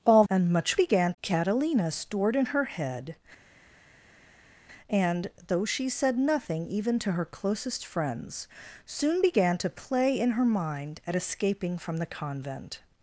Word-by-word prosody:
All 220 -2 +10
and 180 -2 +3
much 170 - +2
began, 195 - +4
Catalina 200 - +1
stored 205 - -1
in 270 -2 +3
her 285 -1 +1
head, 135 - -6 1.7
and, 180 -2 +1 0.2
though 180 +2 +1
she 260 +4 -1
said 260 0 +1
nothing 260 - 0
even 230 +4 -1
to 200 -4 -1
her 170 0 -1
closest 210 +8 -4
friends, - - -5 0.4
soon 315 +5 0
began 200 - +4
to 185 - -1
play 260 +6 0
in 245 +2 +3
her 245 +2 +1
mind 155 -9 -2
at 175 +1 -4
'escaping 185 0 -1
from 170 -1 -6
the 170 - -2
convent.' 140 -3 -8
195 Hz, 145 wpm, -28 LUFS, 170-250 Hz, 1.7 s, All